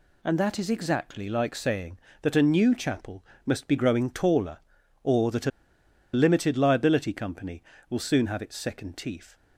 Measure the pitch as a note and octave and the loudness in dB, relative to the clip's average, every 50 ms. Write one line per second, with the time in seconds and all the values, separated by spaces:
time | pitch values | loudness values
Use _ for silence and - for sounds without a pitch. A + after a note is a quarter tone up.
0 | _ _ _ _ _ E3 E3 E3 G3 G#3 - - F#3+ F3+ A3+ A3+ F3 D#3 D#3 A2+ | _ _ _ _ _ -2 0 0 0 -2 -2 -4 -2 -2 -4 -4 -2 -2 -2 -2
1 | - _ - G#2+ G2+ G2 A2 A#2 A#2+ A#2 - - - C3 A2 G2 F2+ E2+ F#2 - | -4 _ -12 -10 -8 -4 -2 -2 -2 -2 -4 -4 -4 -2 -2 -2 -6 -10 -14 -18
2 | _ _ - _ - D3+ D3 D#3 D3 D3 D#3 F3 G#3+ B3 B3 - - C#3+ G#2 - | _ _ -20 _ -4 0 4 4 4 4 4 4 4 4 2 0 -2 -6 -6 -6
3 | - - F#2 F#2+ _ _ - _ _ - C3 - - - C#3+ A#2+ B2 B2+ A#2+ A#2+ | -10 -16 -16 -16 _ _ -20 _ _ -2 -2 -2 0 -2 -2 2 4 2 4 2
4 | B2 B2+ - - - F3+ E3 C3+ G2 E2 D#2+ - _ _ _ _ _ _ _ _ | 0 -2 -2 0 0 2 2 2 0 -2 -10 -14 _ _ _ _ _ _ _ _
5 | _ C#3 B2+ A#2+ A2+ A#2 A2+ A#2 - C#3 - _ _ _ _ _ _ _ _ _ | _ 0 2 2 2 0 -2 -2 -4 -4 -6 _ _ _ _ _ _ _ _ _
6 | _ _ - B2 D3 E3 F3 E3 - D#3+ B2+ B2+ C#3 C#3 C3+ B2+ B2+ D#3 D#3 C#3+ | _ _ 0 2 4 4 4 2 2 0 0 4 4 4 4 4 4 4 2 2
7 | - A2 G2 - A2+ F#2+ F2 - G2 F2+ E2+ E2 _ - - - _ _ B2 A2+ | 0 -4 -8 -6 -8 -10 -10 -10 -10 -10 -12 -12 _ -20 -20 -20 _ _ -6 -6
8 | - - D#3 C3+ A#2 G2+ G#2+ G#2 G#2+ - - - - B2 - - G#2+ F#2 F2 - | -2 2 2 2 2 0 -4 -6 -8 -10 -12 -8 -8 -8 -8 -8 -14 -14 -14 -10
9 | - B2 F#2 E2+ - - _ _ _ _ _ | -10 -10 -10 -12 -16 -20 _ _ _ _ _